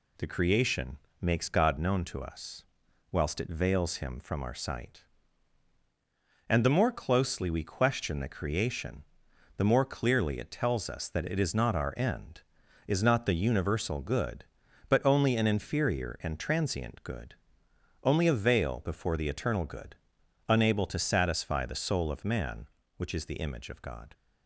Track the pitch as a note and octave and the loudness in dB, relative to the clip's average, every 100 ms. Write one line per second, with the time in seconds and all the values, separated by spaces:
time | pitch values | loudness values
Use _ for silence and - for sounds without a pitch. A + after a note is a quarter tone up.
0 | _ - E2+ - F2 G#2+ B2+ - C2 C2+ | _ -10 -6 2 4 4 2 -2 -4 -10
1 | _ _ F2 E2+ - - D#2 D2 F2 G2 | _ _ 0 0 0 4 4 4 0 0
2 | E2+ C#2 B1+ - - - _ _ _ _ | -2 -8 -10 -12 -16 -16 _ _ _ _
3 | _ F2+ D2+ - - E2 F#2 F#2+ E2+ - | _ 0 0 -2 -6 0 2 2 0 -4
4 | C2+ B1 - D2+ B1 B1 - B1+ A1+ - | -6 -8 -6 -6 -6 -8 -6 -8 -10 -20
5 | _ _ _ _ _ _ _ _ _ _ | _ _ _ _ _ _ _ _ _ _
6 | _ _ _ _ - A#2 A#2+ D3+ A#3 A#3+ | _ _ _ _ 2 4 6 4 2 0
7 | - B2+ C3 - F2+ E2 D#2 - C3 - | 2 2 2 -2 -2 -2 -4 0 0 0
8 | - D2 C2+ - D2+ D#2+ A#2+ - A#1+ - | -6 -6 -6 -6 -4 0 -2 -4 -10 -14
9 | - _ _ _ _ - G2+ B2 C3+ - | -20 _ _ _ _ 0 4 4 2 0
10 | A#2 B2+ D#2+ B1+ A1+ - A#2+ A#2+ - - | 2 2 2 -2 -8 -4 -2 -2 -4 -10
11 | - E2+ D#2 F#2+ F2+ A2 A#2 F2 C#2+ - | -4 -4 -2 0 0 2 2 2 -2 -2
12 | B2+ A#1 G1+ - _ _ _ - - F#2+ | -2 -4 -10 -18 _ _ _ -20 -4 2
13 | A2+ A#2 A#2 E2+ G#2+ G#2+ F#2 A2 - D2 | 4 4 2 2 2 2 2 0 -2 -6
14 | D2+ A#2+ B1+ A#1 - _ _ _ - C#3 | -2 -2 -2 -6 -18 _ _ _ 2 4
15 | C#3 C#3+ C#3 A#2+ A2 G#2 - D3 D3 C#2+ | 4 4 4 2 2 2 0 -2 0 -2
16 | B1 - E2 D#2+ - D#3+ D#3 - A#1+ - | -6 -6 -6 -6 -2 0 0 -4 -8 -12
17 | - B1 A#1 - _ _ _ _ _ _ | -10 -10 -12 -20 _ _ _ _ _ _
18 | C#3 D#3 E3+ B2 G#2 A#2+ D2 B1 - D#2+ | 2 4 4 2 2 2 2 -2 -6 -4
19 | F2+ D#2+ D2+ - A#2+ G#2+ D2+ A1 - - | -2 0 -2 -2 -2 -2 -2 -8 -14 -20
20 | _ _ _ _ - A2+ A2 G2+ F#2+ F2 | _ _ _ _ 2 4 4 2 0 -2
21 | - F#2+ F2+ D#2+ - C#2+ B1 - - F#2+ | 0 2 2 -2 -2 -4 -2 -6 -2 -2
22 | D#2+ C#2 G2 A#2 C#2 A1 - _ _ _ | 0 -4 -2 -2 -4 -8 -14 _ _ _
23 | F2 E2 - D#2+ D#2+ A#1+ - - - A1+ | -6 -6 -6 -6 -6 -6 -12 -12 -12 -12
24 | A1+ - _ _ | -16 -20 _ _